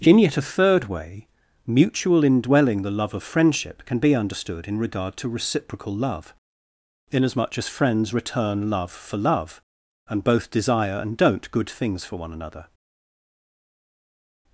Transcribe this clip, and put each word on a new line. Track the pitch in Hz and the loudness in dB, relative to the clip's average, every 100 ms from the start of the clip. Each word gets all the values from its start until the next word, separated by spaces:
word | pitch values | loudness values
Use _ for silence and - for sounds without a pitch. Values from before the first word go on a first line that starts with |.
In | 160 214 | 8 8
yet | 185 | 6
a | - | 2
third | 135 - 190 185 104 | -4 2 4 2 0
way, | 87 80 98 - _ _ _ - | -8 -10 -16 -18 _ _ _ 0
mutual | 120 202 - 190 170 | 4 4 2 2 4
indwelling | 143 131 117 143 139 101 | 4 2 4 4 4 0
the | 101 | -2
love | 101 107 | -4 -4
of | 101 | -6
friendship | - 160 160 143 - - | -4 2 2 2 -8 -16
can | - 120 | -6 0
be | 151 | 2
understood | 135 101 - - 85 92 | 2 0 -6 -10 -10 -6
in | 107 | -6
regard | 113 101 92 - | -4 -4 -6 -6
to | 120 | -8
reciprocal | 117 - 147 - 104 - | -6 -4 -6 -6 -12 -8
love: | 101 131 82 - _ _ _ _ _ _ _ _ | -4 -4 -6 -12 _ _ _ _ _ _ _ _
inasmuch | 139 131 123 117 - | 0 0 0 -4 -4
as | - | -8
friends | - 135 110 107 | 0 2 2 0
return | 117 - 131 107 101 104 | -2 -4 -2 -2 -2 -2
love | 101 90 | -2 -4
for | - - 104 | -12 -8 -2
love, | 123 135 80 - _ _ _ _ - | 0 -2 -4 -16 _ _ _ _ -6
and | 104 | -2
both | 120 117 - | 2 0 0
desire | 117 117 117 101 101 | -2 0 0 0 -4
and | 107 117 | -6 2
don't | 170 98 - | 2 2 -2
good | 120 104 | -4 -4
things | - 123 92 - | -4 -4 -4 -8
for | 95 | -10
one | 82 | -10
another. | 80 80 78 - _ _ _ _ _ _ _ _ _ _ _ _ _ _ _ _ _ _ | -10 -12 -14 -20 _ _ _ _ _ _ _ _ _ _ _ _ _ _ _ _ _ _